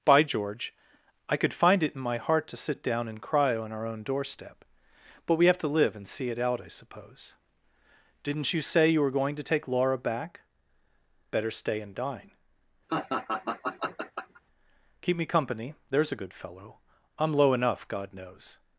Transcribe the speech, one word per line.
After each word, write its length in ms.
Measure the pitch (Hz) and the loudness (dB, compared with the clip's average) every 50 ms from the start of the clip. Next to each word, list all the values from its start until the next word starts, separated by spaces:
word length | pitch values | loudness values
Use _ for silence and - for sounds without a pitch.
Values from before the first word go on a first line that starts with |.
| _ | _
"By 200 | 151 139 147 160 | 8 8 8 6
George, 520 | 143 - 110 101 101 107 120 - - _ _ _ _ _ _ _ _ _ _ _ - | 4 -2 -2 -2 -4 -6 -8 -10 -12 _ _ _ _ _ _ _ _ _ _ _ -4
I 80 | 147 | -2
could 160 | - - 143 - | 0 0 -2 2
find 300 | - 175 175 196 190 165 | 4 4 4 6 4 2
it 120 | 151 - | -2 -2
in 60 | 135 | -4
my 160 | 131 120 120 | -4 -2 -2
heart 300 | 117 - - 160 160 156 | -2 0 0 0 0 0
to 100 | - - | -4 -8
sit 240 | - - - 143 - | -6 -4 -4 -4 -2
down 260 | - 131 117 117 117 | -2 -2 -2 -2 -2
and 140 | 117 110 107 | -6 -8 -12
cry 340 | - - - 147 143 135 117 | -6 0 2 2 4 2 2
on 160 | 113 110 110 | -2 -4 -6
our 140 | 110 110 113 | -6 -6 -6
own 180 | 113 113 110 107 | -6 -6 -6 -6
doorstep, 640 | - 135 139 139 - - - 95 98 - _ - _ _ _ _ _ _ _ - - - - _ | -4 -4 -4 -4 -6 -8 -10 -12 -18 -18 _ -20 _ _ _ _ _ _ _ -20 -20 -20 -14 _
but 100 | - 165 | 0 4
we 100 | 160 175 | 6 6
have 140 | 175 175 180 | 4 4 4
to 80 | - | 0
live 280 | 143 147 160 147 110 98 | 0 4 4 4 2 2
and 120 | 104 101 | -4 -10
see 220 | - - - 131 123 | -8 -6 -4 -4 -4
it 100 | 117 117 | -2 -2
out, 220 | 123 123 123 113 | 0 -2 -2 -4
I 60 | 95 | -6
suppose. 680 | 95 - - 123 _ - 110 104 104 131 - - - - _ _ _ _ _ _ _ _ _ _ _ _ _ _ _ _ _ - | -12 -14 -14 -14 _ -16 -16 -16 -16 -14 -14 -14 -14 -16 _ _ _ _ _ _ _ _ _ _ _ _ _ _ _ _ _ -6
Didn't 300 | 143 147 151 143 - - | -4 -4 -2 -2 0 0
you 80 | 160 | 0
say 280 | 147 - - 175 156 160 | 0 2 4 4 4 6
you 120 | 160 156 | 4 4
were 100 | 143 139 | 2 2
going 240 | 131 135 135 143 147 | 2 0 0 0 -2
to 80 | 147 | -6
take 260 | 139 - 160 151 - | -2 -2 -2 -2 0
Laura 300 | 127 123 127 131 131 131 | 0 0 2 2 2 0
back? 440 | 123 - 123 113 120 151 175 _ - _ _ _ _ _ _ _ _ _ _ _ _ _ _ _ _ _ _ | 0 -2 -4 -2 -2 -6 -10 _ -20 _ _ _ _ _ _ _ _ _ _ _ _ _ _ _ _ _ _
Better 200 | - 110 107 113 | -2 -2 -2 -2
stay 280 | - - - - 110 107 | -4 -2 -2 -2 -2 -2
and 120 | 107 101 98 | -4 -8 -8
dine. 380 | 117 127 139 131 98 - - _ _ _ _ _ _ _ _ _ _ _ _ 156 156 - - 131 123 - - 110 - - 113 - - - 120 - - - - - - - - _ - - _ _ - _ _ _ _ _ _ _ _ _ _ _ _ | -6 -6 -6 -6 -8 -12 -20 _ _ _ _ _ _ _ _ _ _ _ _ -4 -4 -2 -4 -4 -4 -2 -4 -6 -4 -4 -8 -8 -6 -6 -8 -6 -6 -8 -8 -8 -10 -12 -10 _ -14 -14 _ _ -20 _ _ _ _ _ _ _ _ _ _ _ _
Keep 160 | - 180 180 | -2 -2 0
me 80 | 170 165 | 0 -2
company, 500 | - - 165 139 - 120 110 113 143 156 _ _ _ | 2 2 0 2 0 -4 -6 -6 -10 -12 _ _ _
there's 220 | 131 143 156 147 | 2 2 2 2
a 40 | 139 | 0
good 160 | 110 101 90 | -4 -6 -10
fellow. 460 | - - - 87 90 92 98 113 - _ _ _ _ _ _ _ _ - | -8 -12 -12 -12 -12 -14 -18 -18 -20 _ _ _ _ _ _ _ _ -2
I'm 140 | 156 160 | 0 2
low 200 | 151 143 147 135 | 6 6 6 6
enough, 340 | 131 120 123 123 113 - - | 6 4 4 2 0 0 -6
God 260 | _ 113 98 98 98 | _ -6 -6 -6 -8
knows!" 460 | 101 95 92 92 95 98 - - - _ _ _ _ | -10 -14 -14 -14 -14 -16 -16 -18 -18 _ _ _ _